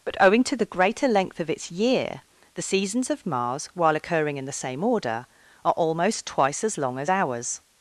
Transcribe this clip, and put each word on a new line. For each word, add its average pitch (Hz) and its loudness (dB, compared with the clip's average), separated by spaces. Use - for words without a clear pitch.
But - -6
owing 202 8
to - -2
the 220 0
greater 196 0
length 202 2
of 160 -4
its - -6
year, 190 0
the 180 -8
seasons 196 -2
of 302 -4
Mars, 127 -2
while 160 4
occurring 151 -2
in 131 -8
the 135 -8
same 135 -6
order, 127 -2
are 165 2
almost 170 0
twice - 0
as 220 -2
long 127 -4
as 151 -2
ours. 147 -2